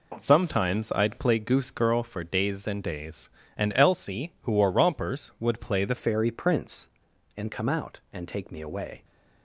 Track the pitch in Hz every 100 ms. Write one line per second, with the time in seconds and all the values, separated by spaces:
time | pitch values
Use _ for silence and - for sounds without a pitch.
0 | _ - - 156 175 110 92 101 110 110
1 | 107 - 127 113 107 131 127 - 117 117
2 | 117 90 82 92 101 98 104 101 95 76
3 | 76 - - _ - - 104 101 151 185
4 | - 98 160 _ - 104 98 92 175 -
5 | 85 135 - _ 117 113 - 98 101 123
6 | 120 107 117 117 180 147 - - - _
7 | _ _ _ - 107 - 113 160 - -
8 | _ 95 87 104 - 78 78 95 80 -
9 | _ _ _ _